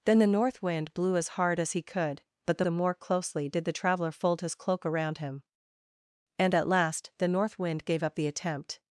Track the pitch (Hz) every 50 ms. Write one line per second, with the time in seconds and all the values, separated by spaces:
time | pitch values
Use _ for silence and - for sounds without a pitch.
0 | _ - 220 220 214 208 202 202 233 262 - - - 180 165 160 160 151 _ -
1 | 180 185 185 175 165 - - - 180 175 175 180 165 - - 175 - - - 190
2 | 165 151 139 - _ _ _ _ _ - 165 - 180 175 170 175 180 180 180 _
3 | - - 185 180 180 - - 156 147 139 - 170 160 170 156 - - 180 185 180
4 | 170 160 151 - - 175 175 160 180 165 - _ - - 185 - - 165 156 160
5 | 160 156 156 - 151 139 135 139 _ _ _ _ _ _ _ _ _ _ _ _
6 | _ _ _ _ _ _ _ - 185 185 180 165 - - 185 185 170 160 160 -
7 | - - _ - 185 175 180 185 208 214 - - 185 170 160 156 - - 165 160
8 | 160 156 _ - 151 147 147 - - 175 151 139 - - - _ _ _ _